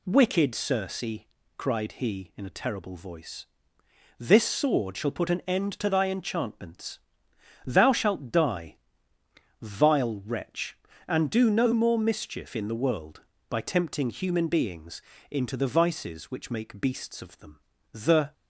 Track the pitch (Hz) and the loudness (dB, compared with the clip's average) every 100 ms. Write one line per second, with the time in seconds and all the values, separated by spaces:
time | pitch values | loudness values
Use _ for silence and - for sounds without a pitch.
0 | - 226 240 - 143 - - 123 95 - | 4 4 6 4 2 0 -2 -2 -2 -6
1 | 117 107 _ _ _ - 135 113 107 - | -6 -6 _ _ _ -6 -2 -2 -2 -2
2 | 120 98 92 - 95 - 131 101 92 90 | -2 -2 -8 -10 -10 -6 -6 -6 -8 -12
3 | 92 82 - - - _ _ _ _ _ | -10 -12 -12 -16 -18 _ _ _ _ _
4 | _ _ 120 214 - - 277 175 95 - | _ _ 6 6 6 -2 2 2 0 -2
5 | 151 143 175 175 - 185 202 - 208 190 | -2 0 0 0 0 -2 -2 -2 0 2
6 | 190 190 - 175 120 - 85 82 - - | 2 -2 -4 -4 -4 -6 -14 -12 -14 -14
7 | _ _ _ _ - - - 135 247 240 | _ _ _ _ -20 -14 2 6 6 4
8 | 214 180 127 170 143 90 82 - _ _ | 0 -2 0 2 2 -2 -8 -16 _ _
9 | _ _ _ _ _ _ 110 98 151 147 | _ _ _ _ _ _ -12 4 4 6
10 | 120 104 98 113 - - - - _ - | 2 -4 -6 -6 -6 -10 -10 -12 _ -20
11 | - 165 151 226 240 214 233 233 233 233 | -2 0 2 4 4 4 2 4 2 2
12 | 220 220 - - - - 104 117 131 98 | 0 -2 -6 -10 -6 -4 -4 0 0 -2
13 | 78 - _ _ _ 117 - 180 170 - | -6 -16 _ _ _ -4 0 -2 0 -2
14 | 127 - 185 175 165 165 113 85 82 - | -4 -2 0 0 2 0 -2 -8 -14 -16
15 | _ - _ 143 127 127 135 143 170 170 | _ -20 _ -4 -2 -2 0 2 2 -2
16 | - 80 - 127 - 117 110 101 131 127 | -10 -10 -10 -10 -6 -8 -8 -4 -4 -4
17 | - - 87 - 78 73 _ _ _ 113 | -12 -14 -16 -16 -20 -20 _ _ _ -4
18 | 117 160 143 _ | 4 4 2 _